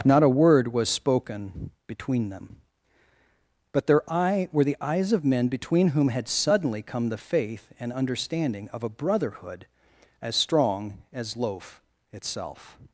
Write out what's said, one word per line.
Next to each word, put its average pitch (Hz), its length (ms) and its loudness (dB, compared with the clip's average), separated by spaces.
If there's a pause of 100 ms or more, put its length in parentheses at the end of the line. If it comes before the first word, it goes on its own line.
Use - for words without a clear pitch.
Not 139 200 8
a 143 60 8
word 131 440 6
was 117 160 0
spoken 101 800 -2 (160)
between 117 440 -4
them, - 280 -14 (1120)
but - 140 0
their 151 160 4 (100)
eye 180 400 0
were 147 120 2
the 139 180 0
eyes 185 320 -2
of 185 100 0
men 127 240 2
between 165 420 2
whom 143 200 2
had 117 180 -6
suddenly 147 540 0
come 117 280 -4
the 110 80 -4
faith 113 640 -4
and 120 140 -6
understanding 127 800 -4
of 117 100 -8
a 117 60 -6
brotherhood 110 760 -6 (560)
as 117 140 -6
strong 104 640 0 (140)
as 117 240 -8
loaf 107 460 -6 (300)
itself. - 680 -12 (160)